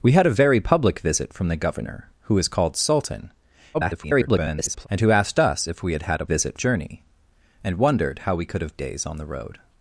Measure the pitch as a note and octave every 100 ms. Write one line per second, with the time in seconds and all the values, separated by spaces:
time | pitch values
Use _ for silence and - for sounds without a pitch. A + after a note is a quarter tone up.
0 | A#2+ D#3+ F3 A2 C#3 A#2+ - E3+ A2+ -
1 | D#2+ D2+ - - F2 D#2+ E2+ - A1+ A1+
2 | - _ - G2+ F2 - E2+ - - D3+
3 | - - - _ _ _ - D#3 - -
4 | D3+ C#3+ - F#2+ D#2 D#2 - - - G2
5 | A2 G#2 G2+ - D3 C#2+ - E2 F#2 D#2
6 | D#2+ D#2+ - D#2 - - B2+ A2+ - -
7 | _ _ _ _ _ _ G2+ F2 C#3 B2
8 | C#2+ - - F2 E2+ F#2+ D#2 - C2+ -
9 | D#2 D#2 D2+ C2+ A1+ - _ _